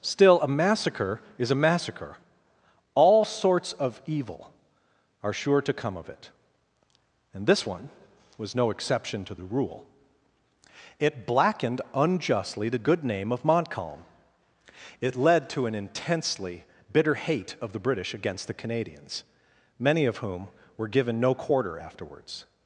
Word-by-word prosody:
Still, 185 -4 +7
a 150 - +1
massacre 155 - +1 0.2
is 125 +2 -1
a - - +5
massacre; 160 +3 0 0.8
all 215 +3 +9
sorts 190 -5 +1
of 125 -6 -4
evil 150 -6 -6 0.7
are 105 0 -3
sure 140 +4 +2
to 140 - -1
come - - -6
of - - -13
it; - - -17 1.0
and 100 +1 -9
this - - +4
one - - -9 0.5
was 110 +2 -8
no 120 -2 +3
exception 95 -1 -3
to 105 - -11
the 90 0 -15
rule. 125 +8 -4 1.1
It 150 -5 -1
blackened 130 - +2
unjustly 135 - 0
the 125 - -1
good 155 +7 +1
name 105 -3 -3
of 125 +2 -3
Montcalm. 160 +1 0 1.0
It 130 +1 -1
led 160 +2 +4
to 130 -4 -2
an 110 - -4
intensely 100 - -4 0.3
bitter 155 -1 +3
hate 150 - -4
of - - -9
the - - -6
British - - -2
against - - -5
the - - -6
Canadians, 95 -12 -7 0.5
many 145 +4 +3
of 115 - -1
whom 95 -4 -8 0.3
were 110 0 -4
given 120 -1 +1
no 130 +1 +4
quarter 135 -1 -1
afterwards. - - -14
130 Hz, 145 wpm, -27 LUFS, 110-160 Hz, 1.1 s, all